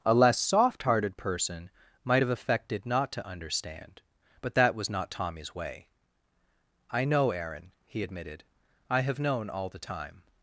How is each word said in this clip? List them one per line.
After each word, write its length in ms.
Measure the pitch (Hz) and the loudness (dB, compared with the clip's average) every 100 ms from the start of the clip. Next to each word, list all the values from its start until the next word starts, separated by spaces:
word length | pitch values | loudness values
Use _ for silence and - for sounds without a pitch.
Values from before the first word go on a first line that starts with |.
A 120 | 110 | 6
less 240 | 117 123 117 | 8 8 6
soft 420 | - 196 247 - | 2 4 4 2
hearted 340 | 135 113 104 | 0 2 0
person 540 | - 101 87 - 85 87 _ _ _ | -4 -6 -2 -4 -6 -14 _ _ _
might 200 | 123 131 | 0 2
have 80 | 127 | 2
affected 560 | 120 - 117 - 104 | 0 0 -2 -2 -6
not 260 | 120 123 139 | -2 -2 -2
to 160 | - 98 | -8 -10
understand, 760 | 90 85 - 82 80 82 - _ _ _ _ | -10 -6 -6 -6 -12 -16 -20 _ _ _ _
but 120 | 123 | -2
that 200 | 131 123 | 4 4
was 160 | 104 98 | 4 -4
not 200 | 98 90 | -2 -4
Tommy's 440 | - 90 80 76 | -4 -4 -4 -10
way. 320 | 85 78 - - _ _ _ _ _ _ _ _ _ _ | -8 -8 -8 -16 _ _ _ _ _ _ _ _ _ _
"I 160 | 117 139 | -2 2
know, 240 | 147 135 | 2 2
Aaron," 420 | 87 82 78 90 _ _ | 0 -6 -8 -14 _ _
he 160 | 113 | -6
admitted. 420 | 98 90 78 76 - _ _ _ _ | -6 -6 -10 -12 -18 _ _ _ _
"I 120 | 127 | 0
have 180 | 131 135 | 0 -2
known 280 | 147 127 107 | -2 -2 -4
all 200 | 95 95 | -6 -6
the 100 | 98 | -8
time." 460 | - 87 73 87 _ _ | -10 -8 -10 -14 _ _